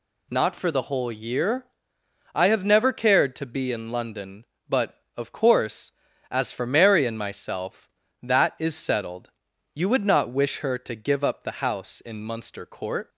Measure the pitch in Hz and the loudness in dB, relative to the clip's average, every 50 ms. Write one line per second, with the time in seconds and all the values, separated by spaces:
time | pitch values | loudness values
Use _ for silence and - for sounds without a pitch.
0 | _ _ _ _ _ _ 127 127 147 180 - - - 175 143 135 123 - 143 131 | _ _ _ _ _ _ 0 0 0 0 -2 -2 -4 0 0 0 -2 -2 -4 -4
1 | 123 120 113 107 110 117 120 135 165 196 240 262 - _ _ _ _ _ _ _ | -2 -4 -6 -6 -6 -4 -2 0 0 0 -2 -4 -6 _ _ _ _ _ _ _
2 | _ _ _ _ _ _ - 156 170 196 220 202 185 202 208 214 214 254 233 - | _ _ _ _ _ _ 0 2 4 4 2 2 4 4 4 6 6 2 0 2
3 | - 220 202 180 147 131 - - 143 120 120 135 131 127 120 113 113 113 117 120 | 4 4 6 6 4 2 -2 -8 -10 -6 -4 -4 -2 -2 -2 -4 -4 -4 -4 -4
4 | 117 117 104 107 98 95 98 104 113 _ _ _ _ _ 139 127 117 - _ _ | -4 -4 -6 -8 -10 -10 -12 -16 -20 _ _ _ _ _ 0 0 0 -2 _ _
5 | _ _ _ - 117 - - - - 233 220 147 110 107 - - - - _ _ | _ _ _ -10 -10 -10 -4 4 6 6 6 6 4 -2 -4 -8 -8 -10 _ _
6 | _ _ _ _ _ _ 127 131 131 - - - 123 120 135 151 180 202 202 175 | _ _ _ _ _ _ -2 -2 -2 -2 -4 -6 -4 2 4 4 6 6 6 4
7 | 135 117 113 110 104 101 98 - - - 101 92 92 95 _ - _ _ _ _ | 2 0 -2 -4 -6 -6 -6 -8 -6 -6 -4 -4 -6 -8 _ -16 _ _ _ _
8 | _ _ _ _ - 123 127 131 156 165 - _ 160 165 156 - - - 123 107 | _ _ _ _ -2 0 2 2 2 2 0 _ -4 -2 -2 -2 -2 -2 -2 -2
9 | 95 90 90 92 - _ _ _ _ _ _ _ _ _ _ 147 170 196 240 262 | -2 -6 -10 -12 -14 _ _ _ _ _ _ _ _ _ _ -2 0 0 0 0
10 | 202 202 180 147 117 110 127 135 139 139 - - - 135 127 127 _ - 120 110 | 2 2 2 2 2 0 0 0 0 0 -2 -6 -4 -4 -4 -4 _ -8 -10 -6
11 | 107 139 143 139 143 131 117 _ _ 117 - - 139 127 110 98 95 - - - | 0 -2 0 2 0 -2 -2 _ _ -10 -6 -2 -2 -2 -2 -4 -6 -10 -12 -12
12 | - 120 110 107 107 110 113 117 117 - - 95 90 _ - - - 107 123 185 | -10 -10 -10 -8 -6 -8 -6 -6 -6 -8 -10 -12 -14 _ -10 -8 -6 -4 -4 -6
13 | 214 _ _ | -8 _ _